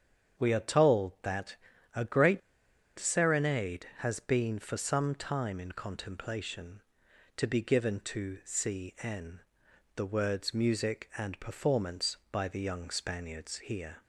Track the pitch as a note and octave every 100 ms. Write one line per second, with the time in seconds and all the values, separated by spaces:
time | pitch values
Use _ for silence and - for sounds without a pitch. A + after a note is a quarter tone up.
0 | _ _ _ _ A#2+ A2 - D3+ D#3 A2
1 | F#2+ - G2+ G2 F#2+ - - _ _ -
2 | A#2+ C3+ D#3 G3 _ _ _ _ _ -
3 | - - E3 D3+ D3 C3+ F#2+ F2+ - -
4 | A#2+ A2 - B2 A2+ G#2+ - - - C#3+
5 | C#3+ C3+ - C#3 A#2 F#2 F2+ - G#2+ F#2
6 | - F2+ - A2+ - - F2 G#2 _ _
7 | _ - _ - A#2 B2 G#2+ B2+ A2+ G2+
8 | - A2 G2 F#2+ - - A2+ F#2+ F#2 -
9 | A#2 G2+ E2 F2+ _ _ _ _ _ -
10 | G2 G#2+ G2+ G2+ - A2+ A#2 A2 A2 A2
11 | - - G2+ F#2 - - D3+ B2+ F#2 F2+
12 | - - _ G#2 F#2+ G2 G2 F2+ F2 -
13 | - F2 E2+ D#2+ - - - G#2 D#2+ D#2+